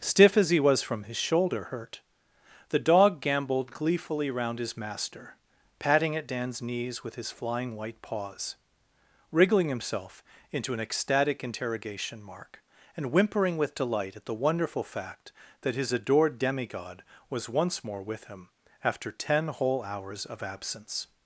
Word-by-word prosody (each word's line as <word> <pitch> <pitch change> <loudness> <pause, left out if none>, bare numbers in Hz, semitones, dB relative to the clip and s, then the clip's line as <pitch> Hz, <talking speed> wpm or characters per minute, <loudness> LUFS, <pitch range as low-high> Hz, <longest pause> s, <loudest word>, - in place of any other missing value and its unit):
Stiff 200 0 +9
as 200 -6 +6
he 170 -1 +6
was 140 -2 +6
from 115 -4 -4
his 115 +2 -8
shoulder 175 +2 +2
hurt, 115 -3 -10 0.7
the - - +2
dog 180 -1 +7
gambolled 135 -2 0
gleefully 155 -1 -1
round 120 -2 -3
his 120 -1 -4
master, 105 -2 -6 0.4
patting 155 +2 +3
at 160 -1 -4
Dan's 125 -1 -4
knees 120 0 -5
with 115 - -8
his 120 -3 -6
flying 120 0 -4
white 110 +1 -9
paws, 100 -3 -5 0.8
wriggling 180 0 +6
himself 125 -4 -5 0.3
into 130 - -3
an 115 - -4
ecstatic 140 +6 +1
interrogation 115 -3 -5
mark, 95 -2 -17 0.3
and - - -4
whimpering 190 -1 +3
with 150 -2 -1
delight 105 -7 -2
at - - -17
the - - -4
wonderful 155 +7 0
fact - - -10 0.3
that 130 - -1
his 130 -2 -1
adored 140 +2 +3
demigod 115 -9 -4 0.3
was 125 -3 -4
once 160 +9 0
more 105 -4 -7
with 110 +3 -8
him 95 -3 -16 0.4
after - - -1
ten 155 +1 0
whole 130 -3 0
hours 100 0 -7
of - - -12
absence. - - -5
130 Hz, 150 wpm, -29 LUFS, 115-155 Hz, 0.8 s, Stiff